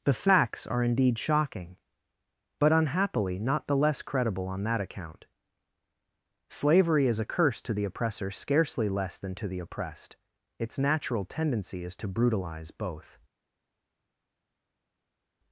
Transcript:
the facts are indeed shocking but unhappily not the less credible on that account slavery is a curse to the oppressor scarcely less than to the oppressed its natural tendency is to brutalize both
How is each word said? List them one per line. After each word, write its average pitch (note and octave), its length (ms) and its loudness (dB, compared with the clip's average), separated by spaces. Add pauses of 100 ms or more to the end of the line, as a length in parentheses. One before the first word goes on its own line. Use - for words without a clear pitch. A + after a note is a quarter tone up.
the C#3 120 2
facts F3 500 2
are A#2+ 160 0
indeed A#2+ 380 2
shocking A2 580 -2 (800)
but D3+ 160 4
unhappily D3 640 2
not B2+ 300 0
the C#3+ 100 2
less D3 240 2
credible G2+ 460 -2
on F#2+ 160 -4
that A2 180 0
account F2 440 -8 (1200)
slavery D#3+ 560 4
is A2+ 140 2
a A2 60 0
curse C#3+ 400 0
to A#2 100 -2
the G2+ 100 0
oppressor G2+ 480 -4
scarcely C#3 560 0
less F#2+ 320 -2
than F#2+ 160 -6
to G2+ 140 -6
the F2+ 100 -4
oppressed E2+ 560 -8 (420)
its A#2 220 -4
natural C3+ 460 0
tendency A2+ 580 -2
is F2 140 -8
to A2 100 -6
brutalize F#2 640 0
both E2 480 -10 (2250)